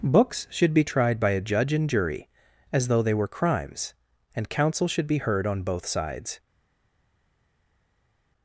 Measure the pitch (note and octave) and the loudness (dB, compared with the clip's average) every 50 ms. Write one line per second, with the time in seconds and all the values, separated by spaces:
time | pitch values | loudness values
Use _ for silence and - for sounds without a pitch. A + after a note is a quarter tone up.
0 | - C#3 B2+ F#3+ C4 - - - - - - - F3 D#3+ D3+ D#3 D3+ - - C#3 | 0 6 6 6 6 4 -2 -12 -12 -10 0 0 0 4 4 2 2 2 2 2
1 | A#2+ A#2+ A#2 A2+ A2+ G2+ G2 F#2+ F#2+ G#2+ G#2 G#2 C3 C#3+ D#3 D3+ D#3 C#3+ B2 G#2+ | 2 2 2 2 2 2 2 0 0 0 0 0 2 0 0 0 0 0 2 0
2 | F2+ D#2+ D2+ - - _ _ _ _ _ _ _ _ _ - C#3 B2 B2 A#2+ A2+ | 0 0 -4 -6 -10 _ _ _ _ _ _ _ _ _ -2 -2 0 2 2 2
3 | A2 A2 G#2+ G#2+ G#2 - - - E3+ E3+ D3 F2+ C#2+ C#2 - - - - _ _ | 2 2 0 0 0 -4 -2 -2 0 0 0 0 -2 -6 -10 -10 -12 -12 _ _
4 | _ _ _ _ _ _ _ A#2+ G#2+ - - - D3 D#3 D#3 - F3+ E3+ - - | _ _ _ _ _ _ _ -8 -6 -4 -2 0 0 0 0 -2 -2 -2 -2 -4
5 | D#3+ D3 D3+ C#3+ - A#2+ G#2 F#2+ F#2+ G#2 G2+ G2 F2+ G2 F#2 F2 - - - F#2 | -2 -2 -2 -2 0 0 0 0 0 -2 -2 -2 -2 -4 -4 -4 -4 -4 -4 -4
6 | D#2+ D2+ C2 B1 - - - - _ _ _ _ _ _ _ _ _ _ _ _ | -4 -4 -8 -10 -10 -12 -14 -14 _ _ _ _ _ _ _ _ _ _ _ _
7 | _ _ _ _ _ _ _ _ _ _ _ _ _ _ _ _ _ _ _ _ | _ _ _ _ _ _ _ _ _ _ _ _ _ _ _ _ _ _ _ _
8 | _ _ _ _ _ _ _ _ | _ _ _ _ _ _ _ _